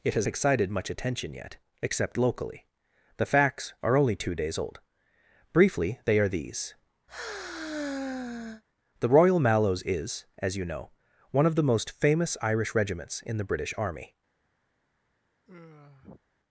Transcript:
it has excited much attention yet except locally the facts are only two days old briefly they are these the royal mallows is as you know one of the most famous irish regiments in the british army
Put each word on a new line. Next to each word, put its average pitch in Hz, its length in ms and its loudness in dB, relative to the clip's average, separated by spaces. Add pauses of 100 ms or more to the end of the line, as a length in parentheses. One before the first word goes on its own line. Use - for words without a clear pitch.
it 120 120 0
has 107 120 2
excited 113 420 2
much 98 200 -4
attention 120 440 -6
yet - 240 -14 (240)
except - 360 -2
locally 110 500 -2 (500)
the - 80 2
facts - 560 2
are 123 160 4
only 131 180 4
two 87 200 -4
days 78 240 -4
old 65 200 -6 (760)
briefly 120 500 4
they 107 160 4
are 104 80 4
these 85 480 -6 (2250)
the 117 100 0
royal 175 300 6
mallows 107 420 2
is 85 420 -4 (140)
as 95 180 -4
you 92 80 -4
know 78 280 -8 (400)
one 139 120 4
of 165 120 2
the 156 80 2
most 120 260 2
famous 156 500 0
irish 110 340 -2
regiments 95 520 -2
in 117 100 -4
the 104 80 -2
british 78 320 -4
army 85 400 -6 (2250)